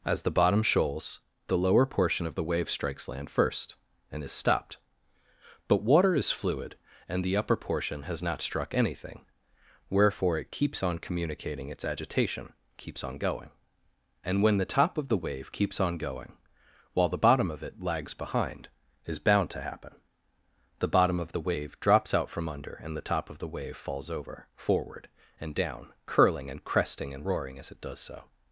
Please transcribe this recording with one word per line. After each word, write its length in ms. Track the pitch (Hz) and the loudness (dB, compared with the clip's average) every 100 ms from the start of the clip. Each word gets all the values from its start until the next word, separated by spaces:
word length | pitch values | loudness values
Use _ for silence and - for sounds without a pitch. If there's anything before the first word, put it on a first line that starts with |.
As 200 | - 90 | 0 0
the 80 | - | 2
bottom 320 | 80 90 104 | 4 6 6
shoals, 560 | 110 92 76 73 - - _ _ | 4 2 0 -2 -8 -10 _ _
the 120 | - 92 | -2 0
lower 280 | 92 107 | 4 4
portion 400 | 135 - 90 - | 4 2 2 0
of 80 | 82 | -2
the 100 | 78 | -2
wave 280 | 80 85 82 | 0 0 0
strikes 360 | - 78 69 - | -2 -2 -4 -6
land 220 | 65 71 | -6 -4
first 460 | - 90 - - - _ _ _ | 0 2 0 -6 -12 _ _ _
and 120 | 76 | -8
is 80 | 69 | -6
stopped. 460 | - - 85 - - _ _ _ _ _ _ - - _ | -2 2 0 -2 -18 _ _ _ _ _ _ -20 -20 _
But 160 | 104 | 2
water 320 | 107 156 190 | 6 6 6
is 160 | 165 - | 2 0
fluid, 440 | - 95 71 64 - _ - - | 0 -2 -2 -6 -12 _ -20 -4
and 160 | 92 | -2
the 140 | 92 98 | 2 0
upper 180 | - | 2
portion 480 | 110 - 80 - 73 | -2 0 -2 -2 -6
has 200 | 73 80 | -4 -2
not 180 | 85 80 | -2 -2
struck 320 | - - 73 | -2 -2 -2
anything, 520 | 123 107 71 - - _ _ _ _ _ _ _ | 0 0 -2 -12 -16 _ _ _ _ _ _ _
wherefore 480 | 98 104 - 92 80 | 4 4 4 0 0
it 120 | 71 | -4
keeps 300 | - 147 - | -2 -2 0
on 160 | 92 85 | -2 -2
communicating 720 | - 87 82 76 82 71 67 | -4 -2 -2 -4 -6 -6 -6
its 160 | 73 | -6
agitation, 680 | 82 73 78 - 110 - 60 _ _ - | -6 -4 -2 0 0 -4 -10 _ _ -14
keeps 260 | - - | -12 -8
on 160 | 67 67 | -8 -2
going. 320 | 95 67 - _ _ _ _ _ _ _ | -2 -2 -8 _ _ _ _ _ _ _
And 160 | 90 98 | -2 4
when 160 | 107 101 | 4 4
the 80 | |
top 320 | 92 - 165 - | 2 2 2 0
of 100 | 135 | 0
the 100 | 101 | 0
wave 340 | 78 67 - | 0 -6 -8
keeps 280 | - 101 - | -2 -2 2
on 200 | 92 82 | 0 0
going, 340 | 76 64 - - _ _ _ _ _ | -4 -4 -10 -18 _ _ _ _ _
while 160 | - 87 | 2 2
the 80 | 82 | 6
bottom 340 | 113 127 95 | 6 6 2
of 100 | 76 | -2
it 200 | 76 - | -8 -4
lags 340 | 90 80 76 | -4 -4 -6
behind, 540 | - 78 123 78 - - _ _ _ | -8 -4 -2 -2 -6 -18 _ _ _
is 140 | - 78 | -8 0
bound 300 | - 104 85 | 4 4 4
to 100 | 69 | -4
happen. 320 | 71 - - - _ _ _ _ _ _ _ _ | -6 -8 -14 -20 _ _ _ _ _ _ _ _
The 80 | 85 | 2
bottom 320 | 92 90 90 | 4 4 2
of 120 | 80 | -2
the 80 | 85 | -4
wave 400 | 82 80 73 - | -2 -2 -6 -2
drops 320 | 104 107 - | 4 4 4
out 180 | 87 78 | 0 0
from 200 | - 82 | -4 -4
under 300 | 71 71 - | -6 -10 -10
and 140 | 80 78 | -6 -6
the 40 | |
top 280 | - 82 - | -2 -2 -4
of 80 | - | -10
the 100 | 82 | -8
wave 300 | 78 69 71 | -6 -8 -8
falls 320 | - 69 73 | -6 -6 -6
over, 380 | 80 71 - - | -8 -8 -12 -16
forward, 540 | - - 92 - - - _ _ _ | -6 2 2 0 -12 -16 _ _ _
and 140 | 80 | -6
down, 360 | 73 85 58 - _ - | -2 -2 -4 -14 _ -2
curling 420 | - 113 80 67 | 4 4 4 -6
and 140 | 73 | -10
cresting 500 | - - 87 - 69 | 0 0 0 -2 -6
and 160 | 67 82 | -6 -2
roaring 320 | 87 67 67 | -2 -2 -10
as 140 | 67 | -14
it 100 | - | -12
does 180 | 69 65 | -8 -6
so. 260 | - 65 - _ _ | -6 -8 -18 _ _